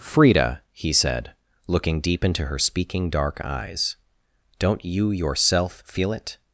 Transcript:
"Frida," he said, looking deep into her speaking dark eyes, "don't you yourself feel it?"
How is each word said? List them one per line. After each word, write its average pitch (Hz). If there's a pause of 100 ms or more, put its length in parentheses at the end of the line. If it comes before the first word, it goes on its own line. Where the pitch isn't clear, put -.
"Frida," 82 (120)
he -
said, 62 (320)
looking 82
deep 87
into 87
her 71
speaking 90
dark 73
eyes, 98 (600)
"don't 95
you 101
yourself 90
feel 95
it?" - (160)